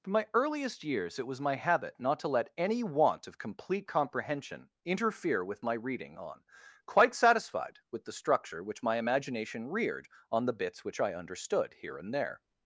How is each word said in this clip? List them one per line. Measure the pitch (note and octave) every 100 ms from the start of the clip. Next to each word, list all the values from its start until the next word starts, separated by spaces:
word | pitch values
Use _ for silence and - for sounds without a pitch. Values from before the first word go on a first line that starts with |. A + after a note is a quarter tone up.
From | F#3+
my | G#3+ G#3+
earliest | A3+ D4 D4+ C4+ -
years | D#3 A#2+ F2 -
it | B2
was | C3
my | C#3+
habit | C3+ E3+ E3+ - -
not | B2+ D3+
to | E3
let | B2+ A2+ -
any | F#3 A#3
want | A3 C#3+ C#3+ E2 -
of | -
complete | A#2 G2 - G3 G3
comprehension | - C#3 B2+ C3 D3 - - - _
interfere | E3+ F#3 A3+ - F3 G#2+
with | F#2 G2+
my | A#2
reading | A#2 B2 B2 C#2+ E2
on, | E2 - _ - - - -
quite | - A3+
satisfied | - A#3 A#3 - E2+ - - _
with | A2+
the | -
structure | - - C3+ - E2
which | G2 G2+
my | A#2 A2+
imagination | A#2 C3+ C3+ A#2 A2 A#2+ A#2+
reared | G#3 E3 C#2 C#2+ - _
on | A2+ B2
the |
bits | G#2+ F2+ -
which | G#2+ -
I | A2
understood | F2 E2+ F#2 - F#3+ D#2
here | - D#2 C#2
and | F#2
there. | C#3 G2+ - _ _